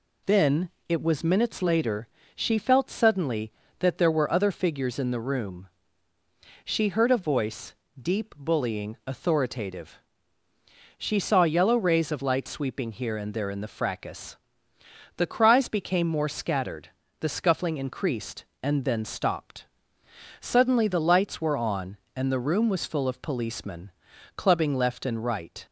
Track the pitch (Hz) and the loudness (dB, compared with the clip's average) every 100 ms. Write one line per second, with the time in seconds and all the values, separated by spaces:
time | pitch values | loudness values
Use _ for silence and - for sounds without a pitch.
0 | _ _ - 202 147 147 185 _ - 165 | _ _ 0 4 4 2 0 _ -4 0
1 | 160 156 165 190 233 - 180 165 123 104 | 0 0 2 2 0 0 0 2 0 -4
2 | 113 _ _ - - 220 - 262 254 - | -6 _ _ -8 -2 0 4 2 2 2
3 | 226 190 147 110 110 _ _ _ 185 - | 4 4 -2 -2 -4 _ _ _ 0 2
4 | 165 156 151 - 202 - 180 143 127 123 | 2 2 2 2 0 0 -2 0 -4 -2
5 | 127 120 120 135 101 90 92 _ _ _ | -2 -2 -2 -2 -4 -8 -16 _ _ _
6 | _ _ _ _ - - - - 214 170 | _ _ _ _ -20 -20 -8 -2 0 2
7 | 240 240 156 131 110 - - _ _ - | 2 2 2 0 0 -6 -16 _ _ -8
8 | 139 196 214 147 139 160 123 107 104 113 | -2 -2 -4 -8 -2 0 0 -2 -4 -8
9 | - 131 180 156 127 - 98 87 80 - | -10 -6 0 0 0 -4 -6 -8 -14 -18
10 | _ _ _ _ _ _ _ - - _ | _ _ _ _ _ _ _ -20 -20 _
11 | - 214 - 202 170 160 196 240 185 165 | -2 -2 2 4 4 4 2 2 2 2
12 | 156 143 135 131 - - 139 131 117 104 | 0 -4 -2 -2 -4 -4 -4 -4 -8 -4
13 | 120 107 104 107 101 101 104 - 110 92 | -4 -4 -4 -4 -4 -4 -8 -4 -4 -4
14 | 80 82 - - _ _ _ _ - - | -10 -14 -16 -18 _ _ _ _ -20 -20
15 | - - 175 - 220 254 254 208 - 185 | -20 -6 -6 4 6 6 2 -4 -2 0
16 | 170 156 147 - - 143 110 80 - _ | 0 0 -2 -4 -4 -2 -4 -8 -14 _
17 | _ _ 156 - 180 160 175 156 135 - | _ _ -6 0 0 2 0 -4 -6 -2
18 | 190 113 - - _ _ 139 147 131 113 | -2 -2 -6 -16 _ _ -2 0 0 -2
19 | 107 - 120 85 _ - - _ _ _ | -4 -2 -2 -2 _ -20 -20 _ _ _
20 | _ - - - - 247 254 247 214 170 | _ -20 -20 -16 0 2 4 4 2 2
21 | 160 180 202 - 160 139 117 98 92 101 | 4 4 2 -4 -2 0 0 -2 -6 -12
22 | _ 131 131 131 127 190 233 190 - 151 | _ -4 -2 0 0 0 0 -2 -2 -2
23 | 131 127 - 127 117 - 104 85 95 _ | -2 -4 -6 -4 -4 -6 -10 -10 -14 _
24 | _ - - - 196 170 151 135 123 - | _ -20 -18 -2 2 4 2 2 0 0
25 | 127 113 117 104 85 - - | -4 -4 -2 -4 -6 -16 -20